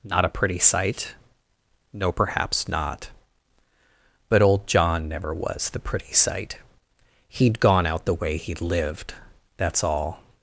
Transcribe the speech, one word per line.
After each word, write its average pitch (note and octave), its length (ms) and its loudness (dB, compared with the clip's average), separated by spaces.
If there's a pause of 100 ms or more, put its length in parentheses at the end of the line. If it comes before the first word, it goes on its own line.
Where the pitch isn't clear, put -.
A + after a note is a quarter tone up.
Not F#2 220 2
a - 40 0
pretty F#2 300 -2
sight? - 560 0 (760)
No F#2+ 180 -2
perhaps - 560 -2
not. D#2 420 -4 (1200)
But G#2 120 6
old G2 260 4
John E2 420 2
never D#2 240 -6
was - 380 -6
the A#2 80 -8
pretty - 340 -8
sight. - 440 0 (720)
He'd A#2+ 300 2
gone F#2+ 260 4
out D#2+ 220 -2
the F#2+ 80 0
way D#2+ 240 -4
he'd E2 240 -8
lived E2+ 520 -4 (460)
that's E2+ 240 -2
all. D2+ 400 -4 (200)